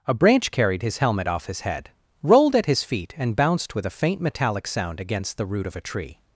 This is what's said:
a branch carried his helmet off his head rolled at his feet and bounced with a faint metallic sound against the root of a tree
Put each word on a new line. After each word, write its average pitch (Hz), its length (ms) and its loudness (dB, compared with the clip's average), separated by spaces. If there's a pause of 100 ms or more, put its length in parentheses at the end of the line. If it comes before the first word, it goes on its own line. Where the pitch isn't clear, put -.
a 127 80 2
branch 226 340 4
carried 95 320 0
his 113 160 -4
helmet 101 300 0
off 87 180 -4
his 95 140 -8
head 76 320 -8 (320)
rolled 269 320 6
at 233 100 2
his 139 180 0
feet 92 360 -6
and 120 160 -2
bounced 156 400 0
with 101 100 -4
a 92 100 -4
faint 175 240 -2
metallic 123 460 -4
sound 85 340 -6
against 95 380 -6
the 107 80 -4
root 98 220 -4
of 107 80 -10
a - 60 -8
tree - 380 -8 (160)